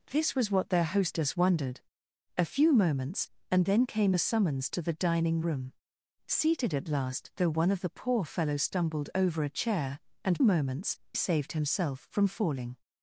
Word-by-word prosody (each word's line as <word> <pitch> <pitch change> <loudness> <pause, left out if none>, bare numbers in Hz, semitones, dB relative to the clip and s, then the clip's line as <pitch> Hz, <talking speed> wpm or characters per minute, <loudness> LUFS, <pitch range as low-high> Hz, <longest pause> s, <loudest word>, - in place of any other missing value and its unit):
This 305 +2 0
was 240 -6 +1
what 190 -1 +1
their 175 -2 +3
hostess 165 -2 0
wondered. 165 -8 +1 0.6
A 175 - +3
few 295 - +3
moments 160 - +2 0.2
and 185 -1 +4
then 210 +7 +4
came 210 -5 +1
a - - +2
summons 170 - +1
to 175 - -3
the 165 +1 -2
dining 165 -1 +1
room. 135 -6 -3 0.5
Seated 310 - +1
at 140 +1 -2
last, 135 -4 -3
though 180 -2 +2
one 165 +4 +2
of 195 -2 -1
the 180 - -2
poor 240 +5 -1
fellows 150 -2 -2
stumbled 160 -4 -1
over 180 -4 +1
a 145 - -1
chair, 145 - -2 0.2
and 185 +7 +2
moments 160 - +2 0.2
saved 155 -5 0
himself 150 -2 -1
from 205 -1 +3
falling. 140 - -3
170 Hz, 170 wpm, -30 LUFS, 150-195 Hz, 0.6 s, and